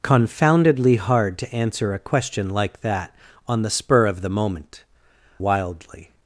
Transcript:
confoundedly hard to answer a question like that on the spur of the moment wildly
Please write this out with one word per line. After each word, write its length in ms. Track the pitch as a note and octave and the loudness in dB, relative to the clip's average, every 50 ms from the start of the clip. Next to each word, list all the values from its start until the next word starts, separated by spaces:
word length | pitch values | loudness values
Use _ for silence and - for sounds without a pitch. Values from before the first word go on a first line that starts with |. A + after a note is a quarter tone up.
| - | 2
confoundedly 920 | - C#3 B2 A#2 G#2+ - - E3 D3+ D#3+ E3+ E3 D#3+ C#3+ B2+ B2 B2+ B2 | 4 4 4 4 0 0 0 2 4 4 6 6 4 4 4 4 4 4
hard 420 | A2 F#2 G2+ B2+ A#2 G#2 G2 F2+ | 4 2 0 2 2 2 -2 -4
to 180 | - - - - | -8 -12 -8 -6
answer 380 | A#2 A#2 A2 - - A#2 G2+ G2 | -4 -4 -4 -4 -4 -4 -4 -4
a 60 | G2 | -6
question 500 | _ - - C3 B2 - - - G2 F#2+ | _ -4 -4 -4 -4 -4 -6 -6 -6 -4
like 320 | G2 G#2 G#2 F#2+ - _ | -2 -4 -4 -4 -6 _
that 320 | - A2+ G2+ F#2 E2+ - _ _ - - _ _ _ | -6 -4 -4 -4 -6 -10 _ _ -20 -20 _ _ _
on 140 | - A#2+ A2+ | -4 -2 -2
the 80 | A2 G#2+ | -2 -2
spur 380 | - - - - C#3 A#2+ A2+ | -4 -6 0 2 4 4 4
of 140 | G#2 F#2 F2+ | 2 -2 -4
the 100 | F2+ F#2 | -6 -4
moment 520 | F#2+ G#2 G#2+ G#2 F#2 D#2+ C#2+ _ - - _ _ _ _ _ _ _ _ _ _ _ _ | -2 -2 -2 -2 -4 -8 -12 _ -20 -20 _ _ _ _ _ _ _ _ _ _ _ _
wildly 720 | F#2 G2+ G2 G2 F#2 F2 F2+ E2 - - - - F2 _ _ _ _ | 0 0 0 0 -2 -6 -8 -12 -18 -20 -20 -20 -20 _ _ _ _